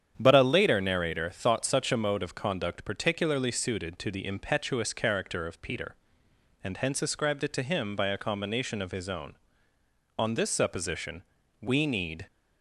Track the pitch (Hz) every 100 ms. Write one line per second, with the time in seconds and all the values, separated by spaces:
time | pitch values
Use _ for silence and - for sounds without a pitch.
0 | _ - 120 139 131 165 202 107 95 92
1 | 85 82 85 - 123 113 - 135 - 123
2 | 104 101 92 - 110 92 87 - - 104
3 | 170 165 165 143 127 - - 104 85 90
4 | 110 95 90 98 - 147 - 127 110 -
5 | 120 98 - 90 82 - - 123 - -
6 | _ _ _ _ _ _ 95 - 131 143
7 | 151 - 151 143 151 - 127 175 104 101
8 | 98 98 - 101 101 117 127 107 92 98
9 | 90 90 69 - _ _ _ _ _ _
10 | _ - 110 113 208 - 120 98 87 78
11 | - 78 _ _ _ _ 107 135 151 110
12 | 85 80 - _ _ _